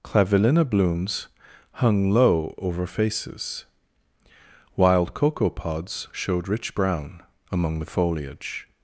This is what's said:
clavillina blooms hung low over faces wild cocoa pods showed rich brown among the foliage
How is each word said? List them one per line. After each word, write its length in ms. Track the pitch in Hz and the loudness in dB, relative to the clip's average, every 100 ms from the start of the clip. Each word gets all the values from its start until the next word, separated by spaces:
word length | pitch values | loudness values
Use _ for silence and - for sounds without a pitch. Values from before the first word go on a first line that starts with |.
clavillina 640 | - 110 95 101 110 160 147 | 2 2 4 4 4 4 4
blooms 600 | 101 92 85 95 - - _ - - _ | 2 2 2 -4 -6 -10 _ -20 -20 _
hung 360 | - 120 101 98 | -2 2 2 2
low 460 | 107 123 82 80 - | 4 4 4 -2 -6
over 300 | 92 87 90 | -4 -4 -4
faces 760 | - 110 - - - - - - _ _ _ _ _ _ _ - - _ | -2 -2 -2 -10 -12 -12 -12 -18 _ _ _ _ _ _ _ -20 -20 _
wild 380 | - 92 90 87 | 2 4 4 2
cocoa 360 | - 147 151 98 | 0 -2 0 -2
pods 580 | - 85 80 90 - - | -2 -6 -6 -8 -12 -12
showed 360 | - - 90 90 | -10 -2 -2 -2
rich 280 | 110 - | -6 -4
brown 480 | - 95 82 73 85 - _ _ | -2 -2 -2 -6 -16 -20 _ _
among 280 | 92 82 80 | -2 0 -2
the 60 | 80 | -4
foliage 840 | - 87 80 69 73 - - - _ | 0 0 0 -6 -12 -12 -12 -14 _